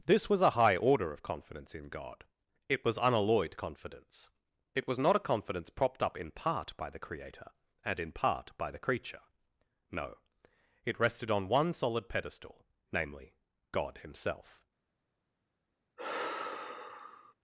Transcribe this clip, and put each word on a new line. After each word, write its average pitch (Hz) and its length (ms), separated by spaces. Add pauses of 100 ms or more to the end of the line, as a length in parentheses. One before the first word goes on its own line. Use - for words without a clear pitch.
This 214 220
was 196 120
a 170 100
high 113 240
order 101 380
of - 80
confidence - 540
in 73 120
God; 71 360 (440)
it - 160
was 117 140
unalloyed 107 580
confidence; - 760 (440)
it 131 140
was 123 100
not 156 180
a - 120
confidence 98 420
propped - 320
up 92 160
in 85 140
part - 440
by 76 140
the - 80
Creator - 540 (340)
and 92 140
in 82 120
part 73 460
by 76 140
the - 120
creature. - 380 (680)
No; 73 260 (680)
it - 140
rested 117 300
on 101 180
one 143 240
solid 117 380
pedestal, - 560 (260)
namely, 71 440 (360)
God 73 280
himself. - 680 (2750)